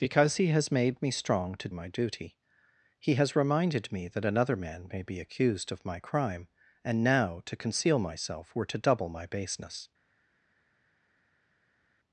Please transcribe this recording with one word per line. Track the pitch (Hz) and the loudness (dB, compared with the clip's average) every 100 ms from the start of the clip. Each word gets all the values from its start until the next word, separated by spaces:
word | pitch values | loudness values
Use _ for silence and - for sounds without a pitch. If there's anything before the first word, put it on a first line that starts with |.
"Because | 123 151 147 - | 4 4 4 4
he | 185 | 4
has | 156 - | 4 2
made | 135 123 123 | 2 2 2
me | 139 | -4
strong | - - 104 90 92 | -2 0 2 0 -6
to | 110 | -8
my | 87 87 | -8 -8
duty. | - 120 - 80 _ _ _ _ _ _ _ | -2 -2 -4 -14 _ _ _ _ _ _ _
He | - | 0
has | 135 139 | 2 4
reminded | 156 143 151 175 139 - | 4 4 2 2 0 -2
me | 95 87 | -6 -4
that | - 104 | -2 0
another | 107 123 | 2 2
man | 107 85 82 90 | 0 -4 -10 -8
may | 95 | -8
be | 92 92 | -8 -10
accused | 82 - 127 98 - | -10 0 2 2 -6
of | 92 95 | -8 -8
my | 87 | -8
crime, | - 151 127 87 90 _ _ _ | -2 -2 -2 -6 -12 _ _ _
and | 123 113 | -2 2
now | 120 135 98 85 - | 4 4 2 -4 -10
to | - | -6
conceal | 117 - 170 143 | -4 0 2 2
myself | 87 80 - 80 82 | 0 -6 -8 -8 -6
were | 120 104 | -6 -4
to | 113 | 0
double | 143 120 87 | 2 2 0
my | 82 | -6
baseness." | 87 98 95 - 90 - - _ _ _ _ _ _ _ _ _ _ _ _ _ _ _ _ _ _ _ _ _ _ | -6 -6 -6 -8 -10 -14 -16 _ _ _ _ _ _ _ _ _ _ _ _ _ _ _ _ _ _ _ _ _ _